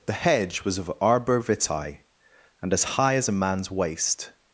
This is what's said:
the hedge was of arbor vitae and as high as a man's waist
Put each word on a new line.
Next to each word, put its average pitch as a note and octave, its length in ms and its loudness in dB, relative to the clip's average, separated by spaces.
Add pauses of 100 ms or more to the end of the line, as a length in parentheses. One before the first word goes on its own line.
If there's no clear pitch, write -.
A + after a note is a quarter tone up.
the G#2+ 80 -2
hedge G#2+ 500 0
was F#2+ 140 0
of F2 220 -6
arbor A#2+ 400 4
vitae D2+ 640 -2 (580)
and F#2 120 0
as F#2 100 2
high C3+ 320 2
as B2+ 120 2
a A2 60 0
man's F#2+ 360 0
waist F2 600 -4 (220)